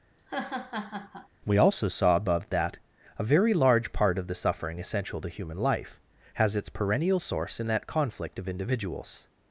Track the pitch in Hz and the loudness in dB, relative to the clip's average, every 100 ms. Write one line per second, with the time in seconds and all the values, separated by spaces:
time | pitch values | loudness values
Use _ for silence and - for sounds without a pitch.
0 | _ _ - 285 - 262 - 220 202 202 | _ _ -8 -8 -4 -8 -6 -8 -8 -12
1 | - 180 - _ 107 101 - - 98 - | -12 -18 -20 _ 2 4 4 4 -2 2
2 | 92 87 101 85 - 87 85 - _ _ | 4 4 2 0 0 -2 -2 -6 _ _
3 | - - 107 156 226 190 135 117 117 - | -16 -6 2 4 4 4 6 4 2 2
4 | 104 92 90 90 95 - 82 85 87 104 | 2 2 -2 0 0 0 -6 -6 -4 -4
5 | 98 80 87 - 85 82 127 101 - - | -4 -6 -6 -6 -8 -2 0 0 -4 -18
6 | _ _ - - 110 101 - - 101 113 | _ _ -16 0 2 2 -4 -2 0 2
7 | 175 185 - 82 82 - 113 110 - 156 | 2 0 0 -2 -2 -4 -2 -2 0 -2
8 | 135 - 85 - 92 90 98 127 98 76 | -2 -2 -6 -4 -6 -4 -2 -2 -2 -4
9 | - - - _ _ | -8 -14 -16 _ _